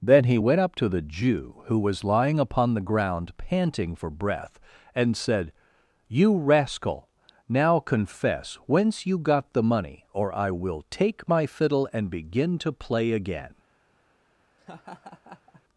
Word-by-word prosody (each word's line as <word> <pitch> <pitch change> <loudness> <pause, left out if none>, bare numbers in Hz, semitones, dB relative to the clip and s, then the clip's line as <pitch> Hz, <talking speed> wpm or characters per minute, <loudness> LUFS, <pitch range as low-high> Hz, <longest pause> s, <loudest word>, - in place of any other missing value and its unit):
Then 140 +2 +8
he 125 -1 +4
went 120 - +4
up 180 -1 0
to 115 - +1
the 90 -2 -1
Jew, 75 - -3
who 110 - +1
was 100 -1 -1
lying 125 +9 +3
upon 125 -3 +2
the 110 - -1
ground 90 -3 -2
panting 165 - -2
for 85 -1 -9
breath, 100 +8 -5 0.3
and 120 -3 +1
said, 100 -10 -1 0.6
"You 195 - +5
rascal, 150 -4 +1 0.4
now 155 +7 +4
confess, 105 - -2
whence 205 - +2
you 190 0 +1
got 150 -4 +1
the 120 - +2
money, 115 -1 -1
or 100 -1 -3
I 100 -1 -1
will 90 -4 -5
take 200 0 -1
my 165 -3 +3
fiddle 140 -2 0
and 105 -4 -3
begin 125 - -2
to 160 -1 -3
play 115 -2 -2
again." 95 - -5
120 Hz, 145 wpm, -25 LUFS, 100-150 Hz, 0.6 s, Then